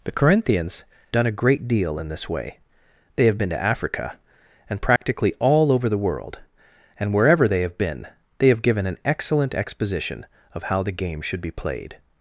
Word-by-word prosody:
The - - -6
Corinthians, 140 - +2 0.3
done 120 0 +3
a 110 -3 -2
great 125 +1 +2
deal 95 -10 0
in 80 0 -7
this 80 - -5
way. - - -7 0.6
They - - +5
have 110 -3 +4
been 100 -4 -2
to 85 - -4
Africa, - - -2 0.5
and - - -4
practically - - +2
all 150 +4 +4
over 125 -3 +2
the 105 -1 -1
world, 100 - -4 0.6
and 105 0 -2
wherever 140 +6 +6
they 95 -3 +1
have 90 -1 -3
been - - -4 0.3
they 135 - +5
have 120 -3 +5
given 110 -5 +2
an 90 -3 -5
excellent 145 -1 0
exposition 100 -4 -4 0.3
of - - -9
how 95 0 -1
the 100 - -4
game 90 -4 -6
should 85 +3 -4
be 85 - -7
played. - - -8
105 Hz, 185 wpm, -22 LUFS, 90-130 Hz, 0.6 s, wherever